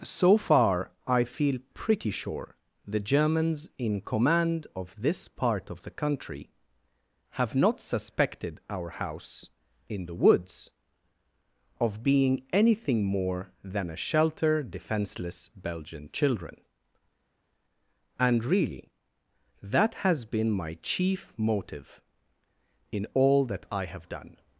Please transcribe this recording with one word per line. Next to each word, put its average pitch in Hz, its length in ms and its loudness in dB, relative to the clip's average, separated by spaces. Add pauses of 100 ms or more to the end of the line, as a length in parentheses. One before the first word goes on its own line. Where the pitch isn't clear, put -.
So 180 320 4
far 113 540 4 (160)
I 123 180 2
feel 135 360 -2 (160)
pretty 214 340 0
sure 80 460 -6 (320)
the 104 120 0
Germans 151 760 2
in 107 240 0
command 160 640 2 (100)
of 92 220 -8
this 127 300 -2
part 113 420 -2
of 87 140 -10
the - 80 -10
country - 580 -4 (800)
have 123 220 -2
not 185 260 2
suspected - 880 -4
our 90 220 -6
house - 600 -8 (400)
in 95 160 -4
the 85 100 -8
woods 113 560 2 (1080)
of 110 200 0
being 135 420 2 (100)
anything 190 500 2
more 92 480 -2 (100)
than 95 280 -4
a 80 80 -8
shelter 156 680 0
defenseless 92 840 -4
Belgian 82 640 -8
children. 120 420 -2 (1600)
And 123 280 4
really 131 420 -2 (720)
that 151 340 0
has 160 280 0
been 110 260 0
my 85 320 -2
chief - 540 -2
motive 104 640 -4 (920)
in 101 220 -4
all 139 300 6
that 107 260 -6
I 95 140 -4
have 87 220 -12
done." 78 340 -14 (180)